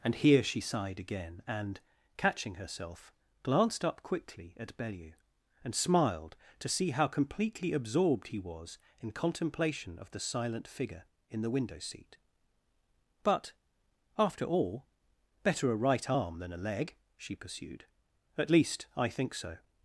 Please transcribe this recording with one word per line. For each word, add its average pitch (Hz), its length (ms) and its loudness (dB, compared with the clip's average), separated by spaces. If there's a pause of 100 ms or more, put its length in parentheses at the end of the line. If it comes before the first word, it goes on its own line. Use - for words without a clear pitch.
And 120 120 2
here 143 280 8
she - 180 -2
sighed 98 380 -4
again, 90 460 -6
and, 104 340 -4 (380)
catching 147 380 0
herself, 87 580 -10 (300)
glanced 175 400 2
up 165 200 -2
quickly 92 540 -6
at - 200 -10
Bellew, 90 360 -8 (500)
and 120 120 -6
smiled 113 600 2 (240)
to 127 100 -6
see 180 220 0
how 139 160 2
completely 175 680 0
absorbed 135 560 2
he 107 100 -4
was 85 380 -10 (240)
in 113 100 -6
contemplation 160 880 -2
of - 140 -14
the 104 80 -8
silent 117 480 -4
figure 87 380 -8 (240)
in 110 120 -4
the 117 80 0
window 113 300 -2
seat. - 380 -14 (1040)
"But, - 300 2 (640)
after 208 260 2
all, 127 420 0 (580)
better 143 280 2
a 110 40 2
right 127 340 2
arm 90 300 0
than 87 120 -6
a 87 60 -6
leg," 104 380 -2 (200)
she - 200 -8
pursued, - 500 -12 (500)
"at 147 140 0
least, - 460 6
I 123 120 2
think 127 260 -2
so!" 85 240 -8 (260)